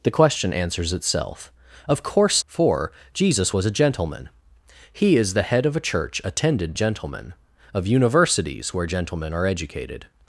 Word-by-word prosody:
The - - +2
question 145 - +3
answers 85 -1 -3
itself: 80 -4 -3 0.4
Of 145 0 0
course! 205 0 +4
For 170 -2 0 0.2
Jesus 170 - +2
was 95 -1 -1
a 110 - +1
gentleman; 100 - -1 0.6
he 205 -3 +4
is 105 -5 +1
the - - +3
head 120 +3 0
of 150 0 +1
a - - 0
church - - -3
attended 125 - -1
gentlemen, 110 -6 -5 0.4
of 95 -2 -3
universities 120 +1 +2
where 90 -2 -3
gentlemen 85 -2 -5
are 85 +3 -1
educated. 85 -6 -6
95 Hz, 150 wpm, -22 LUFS, 85-145 Hz, 0.6 s, course